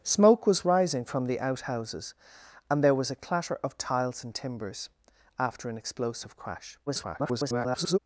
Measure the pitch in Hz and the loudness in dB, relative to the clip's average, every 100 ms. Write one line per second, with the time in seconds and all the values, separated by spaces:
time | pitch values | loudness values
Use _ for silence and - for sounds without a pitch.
0 | - - 208 226 - 185 180 180 180 143 | -2 6 8 8 4 2 4 4 4 -2
1 | 120 139 127 127 131 131 - 120 113 80 | -2 -2 0 -2 -2 -4 -4 -6 -6 -10
2 | - - - - - - _ 147 143 135 | -12 -18 -20 -20 -20 -20 _ 4 6 4
3 | 131 135 - 175 - - 135 - - 127 | 0 -6 -2 -4 -2 -4 -4 -6 -2 0
4 | 127 - 117 - 131 120 104 - - _ | 0 -4 -10 -8 -8 -6 -8 -8 -14 _
5 | _ _ _ - 127 - 123 110 - - | _ _ _ -2 -2 -2 -8 -8 -10 -4
6 | 117 117 104 - - 85 - - - 131 | -4 -4 -14 -12 -10 -10 -12 -10 -6 -6
7 | 101 78 - 117 139 120 120 127 170 185 | -6 -6 -2 -2 0 -2 -2 -2 -2 -2